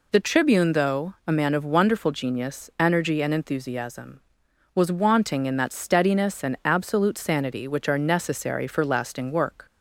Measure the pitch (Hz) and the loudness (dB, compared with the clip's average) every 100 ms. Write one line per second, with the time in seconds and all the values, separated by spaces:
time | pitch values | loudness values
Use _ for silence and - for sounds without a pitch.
0 | _ 202 - 320 311 196 170 156 139 135 | _ 0 4 2 6 4 4 2 0 -2
1 | 170 - - 156 147 147 147 160 208 220 | -6 -8 -2 0 2 0 2 2 4 2
2 | 160 147 127 123 127 - - - 170 170 | -2 -2 -4 -4 -6 -10 -14 0 2 2
3 | 165 151 147 156 - 135 131 123 120 - | 0 -2 0 -2 -2 -6 -6 -8 -10 -12
4 | 123 135 _ _ _ _ _ - 175 175 | -18 -20 _ _ _ _ _ 0 0 2
5 | 208 226 208 139 135 131 127 - - 175 | 4 4 2 -2 -2 -2 -2 -4 2 4
6 | 185 196 202 - 135 127 151 175 - 214 | 4 2 0 -4 -6 -2 0 0 0 0
7 | 202 - - 151 135 - 131 143 - 143 | 0 -2 -2 -2 -2 -6 -6 -4 -2 0
8 | 151 175 - 139 131 127 131 - 147 123 | 0 0 -2 -6 -4 -6 -4 -2 0 -2
9 | 120 - 127 160 147 - - _ | -2 -8 -4 -2 -4 -6 -20 _